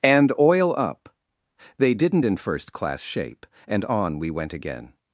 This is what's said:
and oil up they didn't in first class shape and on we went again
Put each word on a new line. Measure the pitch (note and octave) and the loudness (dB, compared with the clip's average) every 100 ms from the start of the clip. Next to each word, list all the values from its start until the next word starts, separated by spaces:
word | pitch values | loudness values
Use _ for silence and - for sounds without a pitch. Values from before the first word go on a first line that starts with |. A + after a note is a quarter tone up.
and | C3+ C#3+ C#3 C3+ | 6 6 4 4
oil | D3 F3+ F3+ C#3 | 4 4 0 0
up | G#2 - - _ _ _ _ _ - - | -4 -6 -18 _ _ _ _ _ -20 0
they | C3 | 0
didn't | A#2+ E3+ F3+ | 2 2 2
in | A#2+ F#2+ | 2 -2
first | - D2 - | -4 -6 -8
class | - D#2 C#2 | -8 -6 -6
shape | - - B1+ A1+ - _ - | -8 -8 -8 -12 -20 _ -4
and | G#2 | -4
on | A2+ A2 F2+ D2+ | -2 -2 -2 -4
we | E2 | -6
went | D#2 D#2+ | -6 -8
again | D#2+ D2 B1 A#1 _ _ | -8 -10 -12 -14 _ _